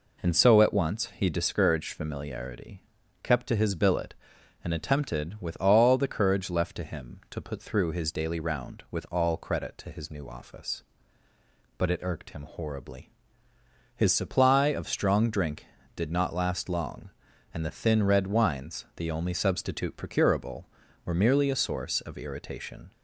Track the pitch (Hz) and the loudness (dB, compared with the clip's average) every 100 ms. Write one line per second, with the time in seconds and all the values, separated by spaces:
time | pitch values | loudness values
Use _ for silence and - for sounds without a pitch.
0 | _ _ 90 82 127 107 107 98 80 107 | _ _ 0 4 8 8 6 4 0 -2
1 | - - 95 85 - - 92 82 - - | -8 -2 0 0 -2 2 4 2 -2 -8
2 | 78 73 73 60 64 60 - 92 _ _ | -6 -4 -6 -6 -8 -10 -14 -16 _ _
3 | _ _ - 123 - 110 107 87 101 87 | _ _ 0 0 2 0 2 4 2 2
4 | - - _ - _ _ 85 80 - 143 | -4 -14 _ -20 _ _ -4 -4 0 -2
5 | 139 78 78 104 87 - 95 107 123 131 | 0 -2 -4 -6 -6 0 4 6 6 4
6 | 135 - 98 95 90 85 85 - 80 71 | 0 2 2 2 0 -2 0 -4 -8 -8
7 | 62 - _ - - 110 - 107 85 85 | -10 -16 _ -10 -8 -10 -2 0 0 0
8 | 80 - 80 85 80 73 58 55 - 85 | -2 -2 -2 -2 -2 -4 -6 -14 -8 -8
9 | - 87 85 82 - 82 67 - 85 80 | -4 0 0 -2 -2 -2 -2 -10 -12 -10
10 | 78 73 64 60 - - - - _ _ | -10 -10 -10 -12 -14 -14 -10 -10 _ _
11 | _ _ _ _ _ _ _ _ 87 87 | _ _ _ _ _ _ _ _ 0 0
12 | 90 85 - 76 71 - 78 69 67 65 | -2 -4 -8 -12 -10 -8 -6 -8 -10 -14
13 | - _ _ _ _ _ _ _ _ _ | -16 _ _ _ _ _ _ _ _ _
14 | 101 - 92 - 131 135 143 87 85 - | 0 0 0 4 6 6 2 0 -4 -2
15 | 98 104 117 107 82 76 - _ _ - | 2 4 2 0 -2 -4 -14 _ _ -6
16 | 78 87 90 87 90 90 - 87 67 50 | -2 0 0 0 -2 -2 -4 -2 -4 -8
17 | 98 _ _ _ _ 85 80 - 113 110 | -16 _ _ _ _ -4 -4 0 2 4
18 | 98 101 95 107 104 67 73 - - - | 6 4 4 2 2 0 -8 -14 -16 -6
19 | 82 80 87 87 98 90 - - 85 - | -2 0 -2 0 0 0 -4 -4 -6 -6
20 | 92 - 147 76 65 64 - _ _ _ | -4 2 2 2 -2 -10 -14 _ _ _
21 | - 85 110 139 143 127 - 69 67 - | -2 2 4 4 2 -2 -4 -4 -4 -6
22 | - 73 71 69 - 64 - 55 87 _ | -6 -10 -8 -8 -8 -10 -10 -14 -16 _